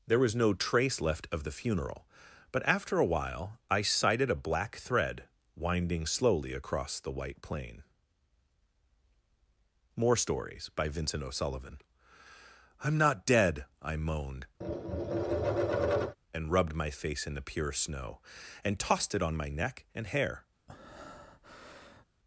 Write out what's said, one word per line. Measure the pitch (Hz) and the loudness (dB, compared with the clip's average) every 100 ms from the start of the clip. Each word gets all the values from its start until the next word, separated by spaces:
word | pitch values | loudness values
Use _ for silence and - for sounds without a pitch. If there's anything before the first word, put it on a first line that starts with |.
| - | 4
There | 117 | 6
was | 123 | 6
no | 117 113 | 6 4
trace | 92 - 123 131 - | 4 4 4 4 2
left | 80 78 - | 0 0 -4
of | 82 | -4
the | 76 | -4
funeral; | - 120 95 65 - _ - - - - | -4 0 0 -2 -8 _ -20 -20 -20 -6
but | 127 | -2
after | 127 190 - 185 | 2 0 2 2
a | |
while | 107 80 65 62 104 - _ | 4 2 0 -6 -8 -10 _
I | 98 | 0
sighted | 104 - 110 117 131 | 2 2 2 4 2
a | 82 | 0
black | 80 80 101 - | 0 0 0 -6
thread | - 120 71 62 - _ _ | 0 2 2 -4 -14 _ _
winding | - 85 90 87 85 78 | -4 0 2 2 -2 -2
slowly | - 123 82 65 | 2 4 4 0
across | 65 - 73 65 - | -8 -4 -4 -4 -6
the | - | -6
white | 67 69 69 | -6 -8 -10
plain. | - 78 64 - - _ _ _ _ _ _ _ _ _ _ _ _ _ _ _ _ _ _ _ _ | -8 -8 -8 -14 -20 _ _ _ _ _ _ _ _ _ _ _ _ _ _ _ _ _ _ _ _
More | - 117 120 | 0 4 4
Stories | - 67 50 - - | 2 -2 -4 -12 -8
by | - 78 | -4 -2
Vincent | 76 78 78 | -2 -2 -4
O'Sullivan | 67 - 76 67 65 73 _ _ _ - - - - - - _ | -6 -4 -4 -4 -10 -16 _ _ _ -20 -20 -20 -20 -20 -20 _
"I'm | 143 156 | 0 4
not | 151 98 - | 4 2 6
dead!" | 120 92 78 - _ | 6 6 2 -8 _
I | 73 78 | -6 -2
moaned, | 78 78 69 65 65 _ - - - 92 - - - - - - - - 90 - - - _ | 0 -2 -4 -8 -12 _ -8 -6 -4 -4 -2 -2 0 0 0 2 2 2 2 2 0 -6 _
and | 80 78 | -6 2
rubbed | 92 82 | 2 2
my | 78 76 | -2 -4
face | - 80 71 - | -4 -6 -4 -6
in | 71 | -6
the | - | -6
pure | 85 73 | -4 -2
snow, | - - 69 58 - - - - - | -2 -4 -6 -8 -12 -18 -18 -18 -6
and | 104 98 | -4 -2
tossed | - 190 - | 0 0 2
it | 101 | 0
on | 85 80 | 0 0
my | 73 | -2
neck | 73 110 - _ | -2 -4 -4 _
and | - 107 | -10 -4
hair. | 147 113 - _ _ - - - - - - - - - - - - - - _ _ | -2 -2 -4 _ _ -20 -20 -18 -18 -18 -18 -20 -20 -20 -20 -20 -20 -20 -20 _ _